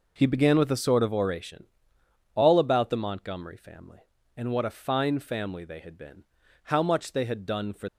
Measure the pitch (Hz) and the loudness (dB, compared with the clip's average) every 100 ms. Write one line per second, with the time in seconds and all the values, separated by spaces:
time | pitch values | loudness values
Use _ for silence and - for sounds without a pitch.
0 | _ - 135 131 147 151 143 131 - 123 | _ 0 0 4 4 4 2 0 2 2
1 | 113 107 95 85 - - - _ _ _ | 2 0 -2 -4 -10 -18 -20 _ _ _
2 | _ _ _ - 147 170 139 127 117 117 | _ _ _ 4 6 6 4 0 0 -2
3 | 104 98 - 92 85 90 - 82 87 90 | -4 -8 -10 -12 -12 -16 -20 -20 -20 -20
4 | _ _ _ - 123 120 113 - - 131 | _ _ _ -10 -4 -2 -2 -6 -2 0
5 | 139 143 - 113 101 90 82 80 85 80 | 0 -2 -4 -6 -4 -8 -12 -14 -16 -16
6 | 73 71 _ _ _ _ - 151 170 165 | -18 -18 _ _ _ _ -2 0 0 -2
7 | - 135 117 113 95 104 104 101 98 | -2 -6 -4 -6 -4 -6 -6 -8 -12